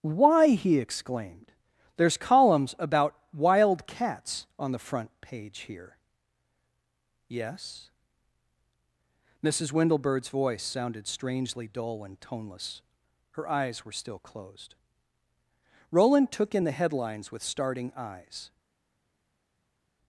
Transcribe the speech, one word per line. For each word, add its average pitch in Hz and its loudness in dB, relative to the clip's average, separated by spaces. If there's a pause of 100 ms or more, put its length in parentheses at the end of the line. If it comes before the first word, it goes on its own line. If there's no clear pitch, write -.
"Why!" 285 6
he 165 4
exclaimed. 110 -8 (460)
"There's 170 2
columns 202 6
about 151 0 (160)
Wild 185 4
cats - -8 (140)
on 135 -2
the 120 -4
front 117 -6 (100)
page 104 -14
here!" 92 -16 (1300)
"Yes?" - -12 (1500)
Missus 151 -2
Windlebird's 143 2
voice 131 -4
sounded 117 -8
strangely 127 -6
dull 113 -8
and 95 -16
toneless. - -12 (500)
Her 160 -10
eyes 139 -4
were 107 -14
still 107 -12
closed. - -18 (1160)
Roland 254 6
took - -2
in 190 2
the 143 -2
headlines 120 -4
with 113 -14
starting 127 -6
eyes. 101 -14 (1600)